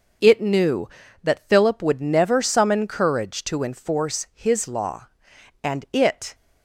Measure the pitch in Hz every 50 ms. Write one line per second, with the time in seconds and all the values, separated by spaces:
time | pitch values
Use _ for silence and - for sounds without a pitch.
0 | _ _ _ _ 196 214 220 - 208 208 196 190 185 160 127 95 85 - - -
1 | - - _ _ - 160 139 - _ _ 208 202 208 226 220 _ 175 156 143 127
2 | 143 147 151 156 175 190 240 262 240 - - 233 208 208 208 214 214 208 - -
3 | 196 160 143 123 107 95 - - - - 160 143 135 123 127 - _ - 156 151
4 | 156 151 - - - _ _ _ - 220 233 226 - 135 120 117 104 92 62 -
5 | - _ _ _ _ _ _ - - - _ _ - 143 139 139 - _ - 262
6 | 269 190 - _ - - - _ _ _ _ _